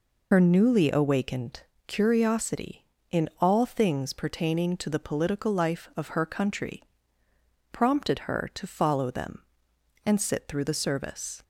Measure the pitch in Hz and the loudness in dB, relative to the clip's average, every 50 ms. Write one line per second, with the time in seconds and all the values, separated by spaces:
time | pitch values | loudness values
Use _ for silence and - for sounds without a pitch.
0 | _ _ _ _ _ _ 202 185 180 175 175 185 214 254 247 214 160 135 - 147 | _ _ _ _ _ _ 6 6 8 8 6 6 6 6 4 4 4 4 4 2
1 | 147 139 139 131 127 - 131 127 120 135 - - - _ _ _ _ - - - | 2 2 2 0 0 -2 -6 -8 -8 -8 -12 -16 -20 _ _ _ _ -8 -2 0
2 | 202 226 233 226 226 220 226 226 - - - - - - - - _ _ _ _ | 2 2 4 4 2 2 0 -2 -2 -4 -6 -6 -6 -12 -14 -18 _ _ _ _
3 | _ _ - 170 165 - _ _ 180 180 202 226 247 - - - 226 185 147 135 | _ _ 0 0 0 0 _ _ 4 4 4 4 2 0 0 0 2 2 2 0
4 | 135 127 - - - 156 - - 175 160 160 170 175 175 180 - - 156 147 151 | -4 -6 -6 -6 -6 -8 -4 -2 -2 -2 0 0 0 -2 -2 -4 -4 -4 -4 -4
5 | - - 151 147 160 175 202 - - 220 202 185 170 160 170 - - - _ - | -4 -4 -2 -2 0 -2 -2 -2 -2 -2 0 0 0 0 -2 -6 -10 -12 _ -10
6 | 147 - - 165 160 - - - 202 202 - - - - - - _ _ _ _ | -8 -4 -4 -4 -4 -4 -2 -2 -2 -2 -2 -4 -8 -8 -10 -14 _ _ _ _
7 | _ _ _ _ _ _ _ _ _ _ _ _ _ _ - - 233 254 277 294 | _ _ _ _ _ _ _ _ _ _ _ _ _ _ -2 0 0 2 2 0
8 | - - - - - - - - - - _ - - - - - 175 156 147 135 | 0 -2 -2 -2 -2 -6 -4 -4 -6 -6 _ -14 -14 -14 -2 0 2 2 2 0
9 | 135 123 - - 73 - - - _ _ _ _ _ _ _ _ _ _ _ _ | -2 -2 -4 -6 -8 -8 -12 -16 _ _ _ _ _ _ _ _ _ _ _ _
10 | _ 214 208 202 - - - - _ - - 143 139 147 151 - - 165 139 139 | _ 0 0 0 0 -2 -4 -4 _ -6 -4 -4 -2 -2 -4 -2 -2 -2 -2 -4
11 | - - - - - - - - _ | -6 -8 -10 -12 -12 -12 -12 -14 _